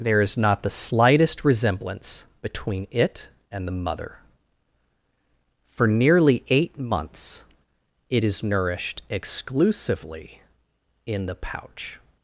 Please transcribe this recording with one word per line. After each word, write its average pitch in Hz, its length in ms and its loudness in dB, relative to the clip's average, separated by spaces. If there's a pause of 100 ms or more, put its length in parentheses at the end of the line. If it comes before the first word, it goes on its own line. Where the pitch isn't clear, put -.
There 110 180 2
is 101 160 2
not 104 280 2
the 98 80 0
slightest 135 720 4
resemblance 104 800 0 (160)
between 98 480 -6
it - 380 -2 (240)
and 95 160 -6
the 92 40 -4
mother. 87 460 -6 (1500)
For - 160 2
nearly 131 640 4
eight - 320 0
months 107 640 -4 (680)
it 117 140 0
is 101 180 -2
nourished 95 680 -4
exclusively 101 1300 -2 (680)
in 98 200 -4
the 90 100 -6
pouch. - 640 -12 (240)